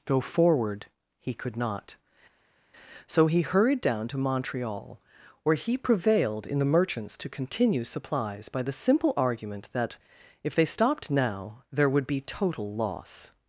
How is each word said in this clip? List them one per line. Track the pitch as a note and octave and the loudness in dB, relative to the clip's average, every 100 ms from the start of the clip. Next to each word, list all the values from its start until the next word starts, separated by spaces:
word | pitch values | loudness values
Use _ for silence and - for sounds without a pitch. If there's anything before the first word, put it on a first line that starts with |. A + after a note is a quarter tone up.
Go | - C3+ | 2 0
forward | - - E3+ D3 G#2+ G2+ - _ _ _ | 2 2 4 4 0 -4 -12 _ _ _
he | - | -8
could | A#2 B2+ | -6 -6
not, | A2 A#2+ G2+ - - _ _ _ _ _ _ _ - - - - | -4 -4 -4 -8 -18 _ _ _ _ _ _ _ -20 -20 -20 -2
so | - D#3+ | 4 4
he | E3+ | 4
hurried | C#3+ F#3+ A#3 C#4 | 2 2 4 2
down | C#3+ A2 A#2 | 0 0 -4
to | C3+ | -2
Montreal, | C3+ C3 B2+ C3 A#2+ G#2 A#2+ A#2 _ _ - _ | 0 -2 -2 -4 -4 -6 -10 -18 _ _ -20 _
where | D#3 D#3 | 0 0
he | - B3+ | 0 -2
prevailed | - G#3 G#3+ G#3+ A#2+ G#2+ - | 2 2 4 4 2 -2 -2
in | C#3+ | 0
the | |
merchants | C#3 D#3+ F#3 - G#2 - | 4 4 2 -2 -8 -8
to | C#3+ | -8
continue | - C3 - A#3+ C#3+ | -6 -6 2 2 2
supplies | A#2 C#3+ - C#3+ A2 G2+ - | 0 -6 -2 -2 -2 -6 -6
by | C3 | -4
the | B2+ | -2
simple | - - D4+ - - | 0 2 4 4 2
argument | B2+ A#2 G#2+ G2+ - | 0 -2 -6 -8 -6
that, | B2+ A2+ - _ - - _ | -2 -2 -4 _ -20 -20 _
if | D#3 | -2
they | - | 0
stopped | D#3+ - A#3 D4 - | 0 2 0 0 0
now, | C#3 B2 G2 G2 A2 _ | 0 0 -2 -10 -14 _
there | C#3 C#3+ | 0 2
would | C#3+ | 2
be | C3 C#3 | 0 -4
total | - - F#3+ D#3 G#2 | -4 -2 -2 -2 -6
loss. | G#2 A2 F2 - - - _ | -2 -2 -4 -10 -12 -14 _